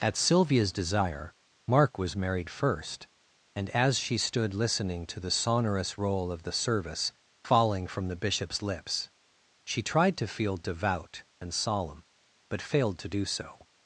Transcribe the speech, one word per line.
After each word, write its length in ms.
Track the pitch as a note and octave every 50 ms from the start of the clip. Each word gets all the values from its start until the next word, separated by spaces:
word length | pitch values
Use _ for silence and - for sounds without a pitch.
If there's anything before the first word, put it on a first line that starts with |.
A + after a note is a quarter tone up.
| -
At 140 | A2 -
Sylvia's 540 | - - - D#3+ F3+ F#3 C#3+ C#3 A#2+ G#2 F2+
desire, 640 | - - F2+ E2 G2 G#2 G2 F2 D2 C#2 D#2 D#2+ _ _ _ _ _ _ _
Mark 320 | - A#2+ C#3 D3+ - - -
was 160 | F#2 F2 -
married 340 | G2+ F#2+ F#2 F#2 F#2 F2 -
first, 600 | - - - C#3 G2 D#2 - - - - - _ _ _ _ _ _ _ _ _ _
and 120 | G2+ F#2+ F#2+
as 280 | - A#2+ B2+ C#3 B2+ -
she 180 | - - B2
stood 380 | G#2+ - - - A#2+ A2+ G#2 F#2+
listening 520 | G2+ A#2 A2+ - - A2 F#2 F2 F2 E2+
to 120 | - - A2
the 120 | F#2 F2+
sonorous 680 | - - - A#2+ A#2 A#2+ A#2 G#2+ G2+ F#2+ F2+ - -
roll 340 | - G2+ G2+ G2 F#2+ F2+ F2+
of 120 | F2 E2
the 100 | E2 F2
service 600 | - - - B2+ A2+ G#2 E2+ E2 D#2+ - - - _ _ _ _ _ _
falling 440 | - - B2+ A#2 A#2 A2 G2+ F#2 F2+
from 220 | F2 - G#2 F#2+ F#2
the 60 | F2+
Bishop's 460 | F2 - G#2 - - G2+ E2+ - -
lips, 480 | G#2 G#2 F#2+ E2 - - - - - - _ _ _ _ _ _ _ _ _ _ _
she 160 | - - B2
tried 340 | G#2+ - - D#3 F3 G3 F#3 -
to 80 | A#2
feel 320 | G2+ - - A2 G2+ F#2+ F2+
devout 640 | - G2 E2+ E2 G#2 G2+ F#2 E2+ D#2+ - - - - _ _ _
and 100 | F#2 F2
solemn, 540 | - - - A#2+ G#2+ G2+ F2+ D#2 C#2+ D#2+ _ _ _ _ _ _ _ _ _ _
but 100 | G2+ F#2
failed 380 | - - - D3 C3 G#2+ F#2 -
to 100 | - F#2+
do 160 | - G2+ G2
so. 420 | - - - - - - - - _ _ _ _